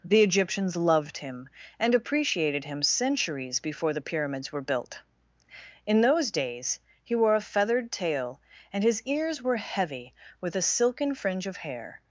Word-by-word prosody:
The 210 +5 +7
Egyptians 190 -1 +2
loved 160 -3 +2
him 130 -2 -10 0.3
and 230 +2 +2
appreciated 190 - +1
him 145 0 -7
centuries 145 - +2
before 155 +2 -2
the 150 - -4
pyramids 140 -3 -4
were 145 -1 -5
built. 130 -3 -4 0.9
In 215 +1 +4
those 275 +1 +4
days 125 -4 -2 0.2
he 235 - -5
wore 225 -2 +5
a 215 - +1
feathered 230 +4 0
tail, 140 -7 -3 0.3
and 200 0 -1
his 225 -1 +2
ears 300 0 -2
were 250 -1 +1
heavy 145 - -4 0.3
with 180 -1 -5
a 190 - 0
silken 250 - +2
fringe 190 -7 -3
of 190 -1 -7
hair. 125 -7 -9
185 Hz, 160 wpm, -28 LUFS, 145-235 Hz, 0.9 s, The